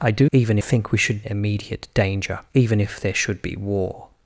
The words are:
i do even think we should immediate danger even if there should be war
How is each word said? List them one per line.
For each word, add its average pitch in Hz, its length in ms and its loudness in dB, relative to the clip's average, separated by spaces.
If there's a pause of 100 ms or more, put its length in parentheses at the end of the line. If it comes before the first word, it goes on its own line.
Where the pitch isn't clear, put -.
i 120 80 2
do 131 200 4
even 113 300 4
think - 300 0
we 110 60 2
should 104 240 0
immediate 104 720 -4
danger 98 460 0 (140)
even 110 260 4
if 101 200 -2
there 95 140 -2
should - 280 -2
be 87 140 -6
war 98 520 -4 (180)